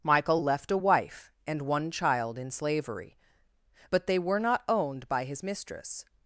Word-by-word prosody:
Michael 150 +2 +5
left 140 +4 0
a 195 - +4
wife 190 0 +2 0.2
and 155 -1 -3
one 150 +3 -1
child 120 -7 0
in 130 +1 -8
Slavery; 150 +2 -4 0.7
but 185 -1 +2
they 190 -1 +2
were 190 +3 +1
not 240 +2 +2
owned 140 - 0
by 125 - 0
his 140 +1 -8
mistress. 200 - -7
155 Hz, 165 wpm, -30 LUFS, 140-190 Hz, 0.7 s, Michael